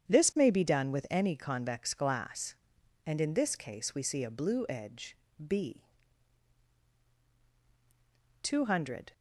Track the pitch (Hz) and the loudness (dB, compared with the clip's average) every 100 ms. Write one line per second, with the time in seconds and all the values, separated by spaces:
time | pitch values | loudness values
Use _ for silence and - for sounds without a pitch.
0 | - 233 339 302 269 190 170 143 135 135 | 6 6 6 6 6 6 2 2 2 -4
1 | - 180 196 143 - 127 123 117 - - | -2 0 0 -2 -4 -4 -4 -6 -8 -2
2 | 139 127 - - - - _ _ _ _ | 0 0 -4 -10 -12 -14 _ _ _ _
3 | - 156 156 170 294 - - 107 - 143 | -6 -2 0 2 0 -4 -10 -8 -6 -6
4 | 131 143 117 113 165 247 - 127 107 120 | -4 -4 -4 -2 -2 -2 -2 -6 -8 -14
5 | - - _ - 151 202 147 - _ _ | -16 -18 _ -18 -2 -2 -2 -10 _ _
6 | _ _ _ _ _ _ _ _ _ _ | _ _ _ _ _ _ _ _ _ _
7 | _ _ _ _ _ _ _ _ _ _ | _ _ _ _ _ _ _ _ _ _
8 | _ _ _ _ - 285 240 185 135 120 | _ _ _ _ -2 0 2 0 0 -6
9 | - _ | -10 _